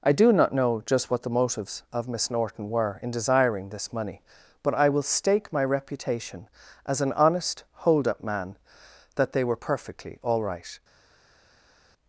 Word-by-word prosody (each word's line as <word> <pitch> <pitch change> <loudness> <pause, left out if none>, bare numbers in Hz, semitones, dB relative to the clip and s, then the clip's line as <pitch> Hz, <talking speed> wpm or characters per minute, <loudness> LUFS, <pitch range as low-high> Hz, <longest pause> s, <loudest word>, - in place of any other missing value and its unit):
I 140 - +5
do 225 +9 +7
not 190 - +5
know 125 -4 +1
just 130 -2 +1
what 125 - +1
the 125 - -6
motives 120 -4 -1
of 120 0 -3
Miss 120 -1 -1
Norton 110 -2 -3
were 110 -4 -1
in 120 - -6
desiring 120 -4 +2
this 105 +1 -7
money, 110 -6 -7 0.4
but - - +1
I 145 0 +5
will 145 0 +1
stake 200 +8 +2
my 140 -4 +1
reputation 135 -3 -4 0.4
as 135 +1 -1
an 135 -1 +1
honest 160 +3 +3
hold 155 -6 +2
up - - -1
man 100 -3 -5 0.6
that - - +1
they 135 - +1
were 120 -2 0
perfectly - - -6
all 115 -2 +1
right." 90 -4 -7
125 Hz, 170 wpm, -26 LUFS, 110-140 Hz, 0.6 s, do